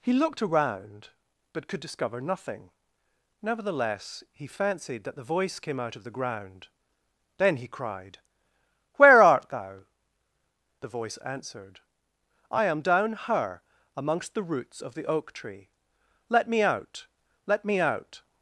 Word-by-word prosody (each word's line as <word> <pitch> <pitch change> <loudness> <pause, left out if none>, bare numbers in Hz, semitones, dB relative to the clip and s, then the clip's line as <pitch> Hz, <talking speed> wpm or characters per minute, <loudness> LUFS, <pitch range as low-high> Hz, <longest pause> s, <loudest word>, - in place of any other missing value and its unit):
He 250 - 0
looked 310 +1 +1
around, 110 - -2 0.4
but - - -9
could - - -7
discover 120 +2 -7
nothing; 185 +7 -7 0.7
nevertheless, 200 - -5
he 145 0 -14
fancied 160 - -5
that - - -10
the 140 +2 -13
voice 185 +2 -2
came 145 -4 -7
out 120 -2 -7
of - - -18
the 120 +1 -15
ground. 105 -8 -7 0.7
Then 190 -4 +3
he 125 0 -12
cried, 100 -7 -11 0.8
"Where - - +12
art - - +7
thou?" 95 0 -11 0.9
The - - -11
voice 115 -2 -8
answered, 100 -8 -12 0.7
"I - - +1
am 155 - 0
down 185 +6 +2
her 210 - -3 0.3
amongst 155 +5 -4
the 220 - -3
roots 160 -10 -8
of - - -12
the 160 - -10
oak 155 -1 -3
tree. 95 -1 -15 0.6
Let 235 0 +3
me 230 -2 +2
out! - - -2 0.4
Let 205 +1 0
me 205 -3 +1
out!" 165 - -2
145 Hz, 145 wpm, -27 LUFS, -, 0.9 s, Where